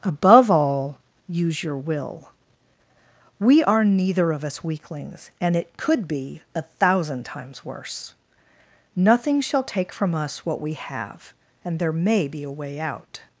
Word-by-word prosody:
Above 205 - +8
all, 140 -4 +2 0.3
use 170 -3 -2
your 150 -4 -5
will. 150 +1 -7 1.1
We 270 +10 +7
are 220 -4 +4
neither 190 -4 +2
of 150 -1 -5
us 145 -2 -7
weaklings, 155 -2 -9
and 175 -1 +1
it 170 0 -4
could 280 - 0
be 140 0 -7
a 165 - -3 0.2
thousand 175 -9 +2
times 125 0 -13
worse. - - -10 0.8
Nothing 240 +9 +4
shall 275 0 0
take 185 -7 -4
from 195 -4 -1
us 150 -3 -6
what 160 -2 -3
we 150 +1 -5
have, - - -10 0.3
and 175 -2 -4
there 165 -2 -1
may 185 +1 +1
be 145 +1 -10
a 140 - -8
way 145 0 -9
out." 155 -3 -8
165 Hz, 150 wpm, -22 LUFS, 150-190 Hz, 1.1 s, Above